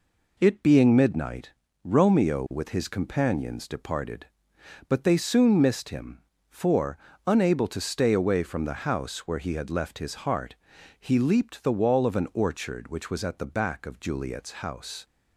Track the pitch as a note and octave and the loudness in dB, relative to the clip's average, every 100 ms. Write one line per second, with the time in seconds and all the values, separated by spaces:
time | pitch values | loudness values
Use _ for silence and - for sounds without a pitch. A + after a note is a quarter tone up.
0 | _ _ _ _ F#3+ G3+ D3 C#3+ B2 A#2+ | _ _ _ _ 2 4 6 8 8 6
1 | C3+ D#2+ C2 B1 - _ _ _ E2+ A#2+ | 4 2 -6 -10 -14 _ _ _ 0 4
2 | G3 F#3 E2+ C#2+ C2 C#2 D2+ F#2+ - G2 | 4 4 2 0 -4 -6 -4 -4 -4 -6
3 | E2 - C3+ D#2+ B1 A#1+ - C#2+ - D#2 | -4 -2 0 -2 -4 -10 -10 -12 -6 -6
4 | B1 A#1 - _ _ _ - - - C3+ | -6 -12 -16 _ _ _ -20 -20 -4 -2
5 | F#3 F3 - A#3+ B3 G3 C3+ - - C2 | 2 0 2 4 6 6 4 2 -10 -12
6 | A#1+ B1 _ _ _ - F3+ C3+ C#2+ C#2+ | -12 -18 _ _ _ -4 0 2 0 -8
7 | - _ - A3+ F3+ D#3+ G#2+ G2 - - | -20 _ 0 2 4 2 0 -4 -8 0
8 | B2 G2+ F#2 F#2 E2 E2 D2+ C#2+ D3+ G2+ | 2 2 2 0 -2 -4 -6 -6 -4 -4
9 | C2+ - - D#2+ F2 D#2 C#2+ E2+ D#2 - | -6 -12 -6 -6 -4 -6 -4 -4 -6 -8
10 | D2+ - C#3+ F#2+ B1 - _ - - _ | -12 -8 -4 -4 -6 -20 _ -20 -20 _
11 | - B2+ C3 A3+ - - C#3 G#2 A2+ C3 | 0 0 2 0 -2 -6 -4 0 2 2
12 | B2+ G2 F2 - G2 D#2 - A#1+ A#1+ D#2+ | 0 -2 -4 -2 -2 -2 -10 -10 -10 -10
13 | - E2+ F2+ - C#2+ G#2+ G#2 D2 D2+ B1 | -8 -6 -6 -8 -8 -4 -4 -6 -14 -10
14 | - C#2 C2+ B1 - - F2+ B1 - - | -6 -6 -6 -10 -12 -12 -10 -10 -14 -16
15 | - _ _ | -18 _ _